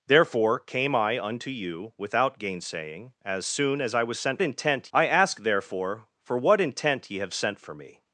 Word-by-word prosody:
Therefore 110 Hz, -1 st, +5 dB
came 130 Hz, +1 st, -1 dB
I 105 Hz, 0 st, +2 dB
unto 120 Hz, +5 st, -6 dB
you 100 Hz, -3 st, -8 dB
without 105 Hz, +4 st, 0 dB
gainsaying, 95 Hz, +2 st, -8 dB
as 95 Hz, -2 st, -4 dB
soon 140 Hz, 0 st, 0 dB
as -, -, -2 dB
I 120 Hz, -1 st, +3 dB
was 115 Hz, 0 st, -4 dB
sent 135 Hz, +8 st, -1 dB
intent: 145 Hz, -3 st, -1 dB
I 160 Hz, -, +6 dB
ask 190 Hz, +3 st, +4 dB
therefore 100 Hz, +1 st, -2 dB, 0.2 s
for 125 Hz, -, -3 dB
what 200 Hz, +11 st, +5 dB
intent 140 Hz, -, -1 dB
ye 100 Hz, -, -5 dB
have 100 Hz, -3 st, -6 dB
sent -, -, -2 dB
for -, -, -14 dB
me? -, -, -19 dB
120 Hz, 185 wpm, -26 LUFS, 100-135 Hz, 0.2 s, I